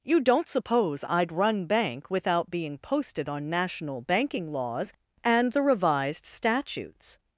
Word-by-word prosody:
"You 335 +5 +4
don't 260 +4 +4
suppose 230 - 0
I'd 175 -1 +1
run 200 +1 +1
bank 180 - 0
without 180 -3 0
being 160 -5 -5
posted 245 - -3
on 145 +1 -5
national 165 -6 -2
banking 180 - 0
laws 130 - -4 0.3
and 235 +1 +4
the 285 - +2
revised 160 - +2
statutes! 235 +5 -3
180 Hz, 140 wpm, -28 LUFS, 150-235 Hz, 0.3 s, You